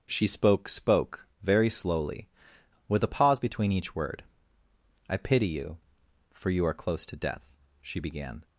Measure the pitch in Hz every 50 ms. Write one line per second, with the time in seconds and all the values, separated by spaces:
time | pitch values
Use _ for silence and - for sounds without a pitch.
0 | _ - - - 110 101 - - - 107 101 95 - - - - - - 104 85
1 | 65 - - - - _ _ _ - 92 98 107 113 113 - - - 90 85 80
2 | 76 76 - - - _ _ _ - - - - _ _ _ _ _ - 104 104
3 | - - - - 143 139 139 - - 113 - - 104 101 98 95 87 - - -
4 | 76 - - - - _ _ _ _ _ _ _ _ _ _ _ _ _ _ _
5 | _ - 95 95 - - 135 123 113 90 78 73 - 80 82 - _ _ _ _
6 | _ _ _ _ _ _ _ - - 98 90 90 87 80 76 - - 90 85 78
7 | - - - 76 - 73 60 - - _ - _ _ _ _ _ _ - - -
8 | - - - 76 69 64 55 - - _ _